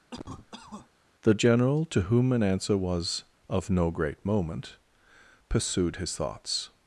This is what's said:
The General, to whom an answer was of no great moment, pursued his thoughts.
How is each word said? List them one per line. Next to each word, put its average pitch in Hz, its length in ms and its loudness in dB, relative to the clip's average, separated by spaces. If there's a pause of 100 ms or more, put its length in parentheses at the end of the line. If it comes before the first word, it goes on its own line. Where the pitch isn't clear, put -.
(1200)
The 110 120 6
General, 123 520 4
to - 160 0
whom 120 300 2
an 117 120 2
answer 95 340 0
was 90 460 -2 (260)
of 95 200 -2
no 87 200 4
great 82 340 -4
moment, 98 540 -4 (680)
pursued 90 480 0
his 87 220 -8
thoughts. - 560 -8 (160)